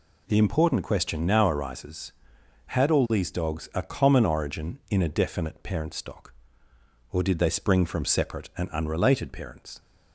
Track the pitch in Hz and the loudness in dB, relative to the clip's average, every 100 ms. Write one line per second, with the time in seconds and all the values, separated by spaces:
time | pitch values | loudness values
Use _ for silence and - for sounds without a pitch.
0 | _ _ - 107 107 - 165 110 - 98 | _ _ 0 2 4 4 2 2 0 -2
1 | - 78 85 110 98 73 69 64 73 80 | -2 -2 2 4 4 2 -4 -10 -14 -14
2 | - _ - - _ _ - 127 143 151 | -16 _ -20 -20 _ _ -6 0 2 4
3 | 123 110 90 90 80 80 - 98 - - | 4 2 0 -2 -2 -4 -6 -8 -6 2
4 | 139 135 101 78 73 80 80 127 _ 98 | 4 6 4 2 -2 -6 -8 -10 _ 0
5 | 82 90 90 - 78 - - 85 78 - | 0 0 0 -2 -6 -8 -6 -6 -6 -8
6 | - - - - - _ _ _ _ _ | -14 -18 -20 -20 -20 _ _ _ _ _
7 | _ 92 90 82 85 - - 92 90 85 | _ -2 0 2 0 0 2 2 2 -2
8 | 73 - 78 73 - - 87 80 78 80 | -2 -2 -2 -8 -10 -8 -6 -4 -4 0
9 | 110 139 71 - 65 62 - - _ _ | 2 0 -4 -10 -12 -14 -20 -20 _ _
10 | _ | _